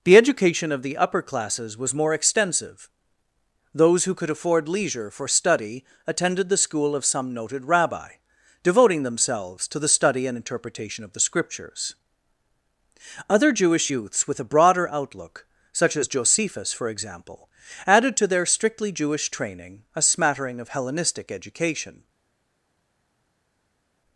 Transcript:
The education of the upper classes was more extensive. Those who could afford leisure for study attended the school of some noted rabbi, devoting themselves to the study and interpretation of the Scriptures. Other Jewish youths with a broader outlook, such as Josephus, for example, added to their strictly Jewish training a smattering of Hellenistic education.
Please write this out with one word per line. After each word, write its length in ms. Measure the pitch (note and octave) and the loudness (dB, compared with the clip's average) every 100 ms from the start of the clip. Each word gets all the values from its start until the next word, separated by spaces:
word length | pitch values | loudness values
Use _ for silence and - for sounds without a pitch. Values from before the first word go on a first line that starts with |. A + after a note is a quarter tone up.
The 140 | - G3 | 10 8
education 540 | B3 C4+ F#3 D#3+ D#3+ | 8 2 0 0 -4
of 100 | C#3 | -4
the 160 | C3+ E3 | -6 -2
upper 240 | F3 F#3 | 0 -2
classes 560 | - B2+ G#2 - A2+ G#2+ | -4 -6 -4 -6 -8 -6
was 160 | B2+ | -6
more 200 | C3+ D#3 | -2 -2
extensive. 760 | D#3 - A3 G3 D3+ G2+ G2 - _ _ _ _ _ _ _ _ | 0 0 0 0 -4 -6 -18 -20 _ _ _ _ _ _ _ _
Those 320 | C#3+ E3 F3+ | 4 6 6
who 100 | F#3 | 0
could 160 | F3+ D#3+ | -2 -4
afford 360 | D3 F3 E3 D3+ | -4 0 0 0
leisure 440 | F#3+ F3+ B2 G#2 | -4 -4 -6 -10
for 160 | - C3+ | -10 0
study 580 | - F#3 D3+ G#2+ B2 _ _ - | 2 4 2 0 -12 _ _ -8
attended 420 | D#3+ F3+ F#3 F#3 | -2 -2 -2 0
the 80 | F#3+ | 0
school 380 | - D3+ D3 | 0 0 0
of 100 | C#3+ | 0
some 280 | - C#3+ B2+ | -2 -2 -4
noted 320 | A#2+ A2 C3+ | -8 -8 -8
rabbi, 480 | B2+ F3 D#3 F#2+ - - _ _ _ _ | 2 2 2 -2 -12 -20 _ _ _ _
devoting 400 | F3 G3 A#3+ E3 | 2 6 6 4
themselves 640 | B2+ A#2 - A#2 F#2 F#2 - | -2 -2 -2 -2 -8 -10 -8
to 100 | D3+ | -4
the 80 | D3 | 0
study 380 | - D3+ B2+ | 4 4 2
and 100 | C3 | -4
interpretation 680 | A#2+ - A#2+ A#2+ - G#2+ - | -6 -8 -10 -10 -12 -12 -12
of 100 | G#2 | -14
the 60 | - | -4
Scriptures. 760 | - F3 E3 - E2+ - - - _ _ _ _ _ _ _ _ _ _ - - - | 0 0 -4 -10 -14 -10 -10 -12 _ _ _ _ _ _ _ _ _ _ -20 -18 0
Other 220 | G#3 D4+ | 4 4
Jewish 400 | A3+ F3+ E3 - | 4 2 2 0
youths 380 | C3 G2+ - - | -4 -4 -6 -4
with 120 | C#3+ | -6
a 60 | |
broader 440 | A#2 D3+ F3 F3+ F3 | 0 6 6 4 -2
outlook, 560 | D3 C3+ G2 E2 - _ _ _ | -4 -8 -12 -16 -18 _ _ _
such 240 | - E3 D3+ | 0 0 2
as 100 | C3 | -2
Josephus, 680 | C3+ A2+ - G#3 - F#2+ | 0 0 -2 -6 -6 -10
for 160 | - A#2+ | -6 -6
example, 600 | G#2 G#2+ F2 - F2 _ _ - - | -6 -12 -14 -18 -20 _ _ -20 -8
added 320 | - G#3 B3+ G#3 | 4 4 4 0
to 100 | G3 | 0
their 180 | F3+ | 0
strictly 460 | F3 - A3 A3 G#3 | 0 0 -2 -2 -8
Jewish 380 | F3 D3 D3 - | -2 -2 -2 -6
training 540 | - A#2 F2+ F2 G2+ _ | -6 -8 -8 -18 -20 _
a 60 | - | -2
smattering 600 | - - D#3+ C#3 C3+ A#2+ | 0 2 0 0 -6 -8
of 80 | A#2 | -8
Hellenistic 600 | C#3+ B2+ D#3 E3+ - G2 | -6 -4 -2 -4 -6 -10
education. 720 | G2 G#2 - E3+ C#3+ - G2+ _ _ _ _ _ _ _ _ _ _ _ _ _ _ _ _ _ _ _ _ _ | -12 -12 -4 -4 -4 -10 -16 _ _ _ _ _ _ _ _ _ _ _ _ _ _ _ _ _ _ _ _ _